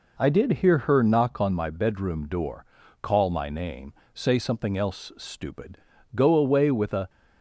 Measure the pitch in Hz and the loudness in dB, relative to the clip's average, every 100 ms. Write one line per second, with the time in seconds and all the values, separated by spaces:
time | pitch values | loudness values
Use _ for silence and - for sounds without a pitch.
0 | _ - 139 160 262 156 185 160 - 139 | _ 0 2 4 2 2 4 2 4 4
1 | 110 117 120 - 98 90 80 80 107 98 | 6 4 2 0 -2 0 -4 -2 -2 -2
2 | 95 80 76 90 76 58 _ _ - _ | -4 -4 -4 -4 -4 -6 _ _ -20 _
3 | - 104 95 85 73 78 87 65 67 _ | 0 2 2 -2 -4 -6 -8 -10 -16 _
4 | _ - - 127 - 123 107 95 101 - | _ -6 0 0 0 -4 -2 -2 -4 -6
5 | - - - - 73 - 80 - _ _ | -18 -18 -18 -12 -12 -12 -18 -20 _ _
6 | _ 110 139 160 135 143 147 120 101 98 | _ 0 4 4 4 2 2 0 -2 -4
7 | 92 _ _ _ | -6 _ _ _